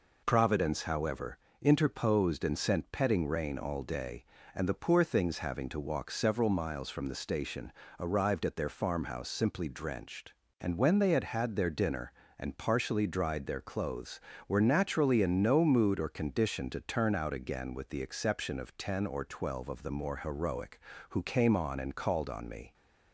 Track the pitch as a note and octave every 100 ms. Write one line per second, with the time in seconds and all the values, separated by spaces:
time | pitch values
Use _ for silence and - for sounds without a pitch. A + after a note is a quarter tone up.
0 | _ _ - A#2 A2+ G2+ E2 D#2 - D#2+
1 | D#2 C2+ B1 - _ _ C#3+ D3 D#3 -
2 | A2+ G#2+ F2+ D2+ D#2+ D2+ - F#2 - -
3 | C3 G2 D2 E2 D2+ C2+ D2 C#2 C2 D2+
4 | B1+ A#1+ _ - - - F#2 - - F3
5 | E3 A2 F2+ D#2+ D2 B1+ C2 D#2 C#2+ D2+
6 | - - A2 A2 A2 F#2 D#2+ C#2+ C2+ -
7 | C#2 C2 - E2 C2+ C#2 A1 - - -
8 | F2 G2+ G2 G2 D#2+ - D2 - F#2+ E2+
9 | C2+ B1 B1+ - A2 - D#2+ C2 D#2 B1+
10 | - - - _ _ _ F2+ E2+ C3+ G3+
11 | G3 D3 F2 A2+ A#2+ G2+ F2 D#2 F#2 C2
12 | A#1+ _ - - C#2+ - - A#2+ - G#2+
13 | G2+ F2+ D#2+ D#2 C#2 C#2 - - D#2 B1
14 | B1 - - - - G2+ A2 D3+ G3 -
15 | C#3+ A#2+ F2+ F#2 G#2 C#3+ E3+ B2 G#2 G2
16 | D#2 - D2+ A2+ A2 - B1+ C#2+ - -
17 | A2 F#2+ D#2 C2+ C2+ C2+ C2 B1+ C2+ C#2+
18 | C2 - A2 G#2 - C2+ B1 - - F#2+
19 | G2+ C#2 C#2 - D#2+ C2 B1+ C2 C#2 C#2+
20 | C#2+ C#2 D#2 D2 E2 C2 - - - -
21 | - G2+ - C3 A#2 G2+ D2+ C2+ C2+ -
22 | - E2+ C2+ A1+ A#1 A1 A1+ _ _ _
23 | _